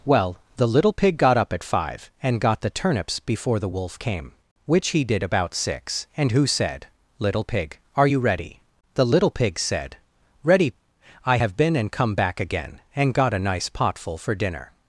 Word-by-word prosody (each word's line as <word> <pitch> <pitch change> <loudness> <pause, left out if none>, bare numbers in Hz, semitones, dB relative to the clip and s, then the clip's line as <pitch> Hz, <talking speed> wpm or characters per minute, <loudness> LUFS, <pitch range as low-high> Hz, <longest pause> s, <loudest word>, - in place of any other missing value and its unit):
Well, 110 -11 +2 0.2
the 125 - +3
little 150 - +4
pig 190 -3 +3
got 130 -4 +6
up 110 - +1
at - - -5
five, - - -3
and 120 -4 0
got 110 0 +2
the 105 -4 -2
turnips 140 - -1
before 115 0 -2
the 100 -1 -4
wolf 90 -1 -7
came - - -6 0.3
(which 175 +4 +3
he 160 -6 +2
did 110 -5 -1
about - - -1
six) - - -3
and 140 -6 +1
who 140 +3 +4
said: 125 - 0 0.3
"Little 105 +2 -1
Pig, 100 -9 -5 0.2
are 140 0 +6
you 140 -1 +3
ready?" 90 -11 -2 0.3
The 130 - +3
little 170 +7 +4
pig 115 -9 -1
said: - - -2 0.5
"Ready! 170 - +5 0.5
I 125 -1 +4
have 115 -6 0
been 155 +7 +3
and 105 -7 -2
come 115 -6 0
back 95 -3 0
again, - - -5 0.2
and 140 -3 +2
got 130 -5 +3
a 95 - 0
nice 95 -2 -2
potful 80 -1 -3
for - - -3
dinner." - - -5
120 Hz, 195 wpm, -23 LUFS, 100-140 Hz, 0.5 s, got